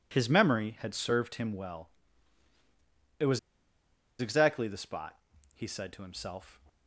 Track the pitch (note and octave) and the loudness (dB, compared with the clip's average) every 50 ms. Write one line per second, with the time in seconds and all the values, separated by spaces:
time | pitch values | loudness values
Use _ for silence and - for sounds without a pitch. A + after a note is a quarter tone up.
0 | _ _ - C#3 A#2+ A2+ D3+ G3 A3 D#3+ B2 A2 G#2+ G#2+ A2 - - G#2+ - - | _ _ 0 0 2 6 6 6 6 6 4 2 0 -4 -6 -6 -8 -8 -6 -6
1 | - - A#2+ A#2+ A#2 - - - A#2+ A2 G#2 F#2 F#2+ F#2 E2+ E2 E2 _ _ _ | -2 0 0 0 0 -2 -6 -6 -6 -6 -4 -6 -8 -8 -10 -12 -14 _ _ _
2 | _ _ _ _ _ _ _ _ _ _ _ _ _ _ _ _ _ _ _ _ | _ _ _ _ _ _ _ _ _ _ _ _ _ _ _ _ _ _ _ _
3 | _ _ _ _ D#3 C#3 C3 A2+ _ _ _ _ _ _ _ _ _ _ _ _ | _ _ _ _ 2 2 2 2 _ _ _ _ _ _ _ _ _ _ _ _
4 | _ _ _ - B2 G#2+ A2+ D3+ D#3 D3+ - - A#2 G#2+ G2 G2+ - - - E2+ | _ _ _ -6 -6 0 4 6 6 6 4 0 -4 -4 -4 -8 -10 -8 -8 -8
5 | D#2 D#2 - _ _ _ _ - _ _ _ - A2+ G2+ - - G2 F#2 - - | -8 -10 -16 _ _ _ _ -20 _ _ _ -10 -10 -8 -8 -8 -10 -10 -10 -14
6 | G2 F2+ F2+ - - G2 F2+ F#2+ - - - - _ - _ _ _ | -14 -14 -12 -10 -10 -10 -10 -10 -14 -16 -20 -20 _ -20 _ _ _